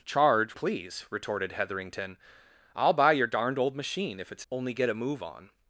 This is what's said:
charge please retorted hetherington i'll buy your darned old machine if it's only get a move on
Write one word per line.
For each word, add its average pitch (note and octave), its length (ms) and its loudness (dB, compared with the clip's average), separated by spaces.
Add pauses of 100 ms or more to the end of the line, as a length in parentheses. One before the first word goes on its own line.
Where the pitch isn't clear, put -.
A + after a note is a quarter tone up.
charge A#2+ 520 4
please G#2 580 -6
retorted G2+ 440 -4
hetherington F#2+ 680 -6 (580)
i'll C#3 160 4
buy C#3+ 200 6
your C3+ 140 4
darned B2 320 0
old C3 160 0
machine C#3 460 -6
if F2+ 100 -10
it's - 200 -12
only B2+ 220 -4
get A#2+ 180 0
a A2 60 0
move A#2+ 300 -4
on D#2+ 260 -14 (200)